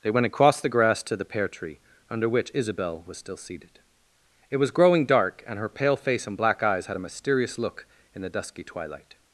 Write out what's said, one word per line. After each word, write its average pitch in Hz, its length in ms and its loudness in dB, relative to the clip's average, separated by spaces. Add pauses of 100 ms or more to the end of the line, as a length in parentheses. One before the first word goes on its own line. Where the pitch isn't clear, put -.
They 110 100 0
went 120 140 2
across 143 360 4
the 143 80 -2
grass 113 340 2
to - 120 -4
the 95 100 -6
pear 104 220 -4
tree, 80 320 -12 (300)
under 113 180 -2
which 113 260 0
Isabel 92 520 -4
was 87 120 -14
still 92 200 -12
seated. - 420 -16 (720)
It 143 80 -2
was 135 140 2
growing 170 340 6
dark, 117 420 4
and 107 100 -8
her 107 120 -6
pale 143 260 0
face 131 320 -4
and 104 80 -8
black 110 260 0
eyes 98 260 0
had 101 100 -6
a 92 40 -6
mysterious 123 580 -2
look - 280 -6 (300)
in 98 60 -10
the 92 80 -6
dusky 92 340 -8
twilight. 76 520 -12 (180)